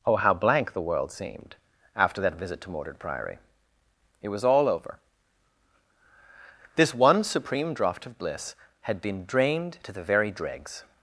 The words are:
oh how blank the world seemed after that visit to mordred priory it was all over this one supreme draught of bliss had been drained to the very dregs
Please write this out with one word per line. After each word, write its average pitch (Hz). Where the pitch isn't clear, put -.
oh 113
how 101
blank 113
the 92
world 80
seemed -
after 98
that 85
visit 90
to -
mordred 73
priory 58
it 104
was 101
all 135
over 87
this 156
one 139
supreme 151
draught 98
of 123
bliss -
had 104
been 98
drained 151
to -
the 90
very 104
dregs 71